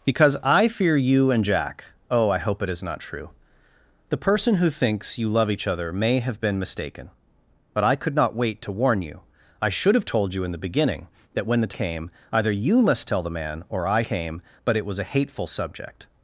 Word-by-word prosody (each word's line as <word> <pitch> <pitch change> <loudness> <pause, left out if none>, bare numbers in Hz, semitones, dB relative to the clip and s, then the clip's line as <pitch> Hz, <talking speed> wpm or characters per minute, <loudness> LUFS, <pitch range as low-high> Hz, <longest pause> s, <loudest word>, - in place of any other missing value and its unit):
"Because 140 +1 +5
I 195 - +6
fear 190 -9 +2
you 135 0 +4
and 115 -4 +3
Jack 100 0 -1 0.2
Oh, 115 -3 +3
I - - +1
hope 100 -1 -3
it 100 - -2
is 90 -2 -5
not - - -6
true. - - -10 0.8
The - - -1
person 210 +3 +2
who 175 -2 +3
thinks 125 -9 -1
you 115 -2 -2
love 110 0 +2
each 105 0 -2
other 85 -1 -3
may 110 +6 +2
have 120 -3 -5
been 105 -3 0
mistaken. 95 - -4 0.6
But - - +1
I - - +5
could - - -4
not - - +3
wait 115 -3 -2
to 105 - -6
warn 115 0 +1
you. 80 -4 -11 0.4
I 110 - +2
should 190 - +4
have 250 - +3
told 100 - -1
you 95 -1 -3
in 90 - -4
the 85 - -7
beginning 95 - -1 0.3
that - - -2
when 120 0 +2
the 110 - -3
came 85 -5 -5 0.2
either 110 -1 +2
you 140 - +3
must 220 - +3
tell 95 -5 -1
the 85 - -5
man 80 0 -7
or 90 -2 -4
I 110 +5 +2
came; 85 -7 -4 0.2
but 115 -2 +2
it 110 - -3
was 100 -1 -4
a 100 - -6
hateful 140 0 -2
subject. - - -5
110 Hz, 220 wpm, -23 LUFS, 95-130 Hz, 0.8 s, I